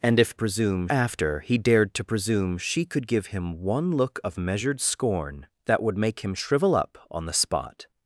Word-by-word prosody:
And 120 0 +5
if 115 -2 +5
presume 100 -4 -1
after 95 - +1
he 120 - +1
dared 110 -3 +4
to - - -1
presume 100 -4 -1
she 165 - -1
could 140 -8 -4
give 110 -5 0
him 85 -5 -6
one 130 - -1
look 130 -5 0
of - - -6
measured 105 +10 -2
scorn 75 - -1 0.2
that - - +3
would 110 -3 -1
make 110 0 -1
him 95 -2 -5
shrivel 160 - +2
up - - -1
on 85 -1 -7
the 85 - -8
spot. - - 0
110 Hz, 195 wpm, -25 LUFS, 95-120 Hz, 0.2 s, And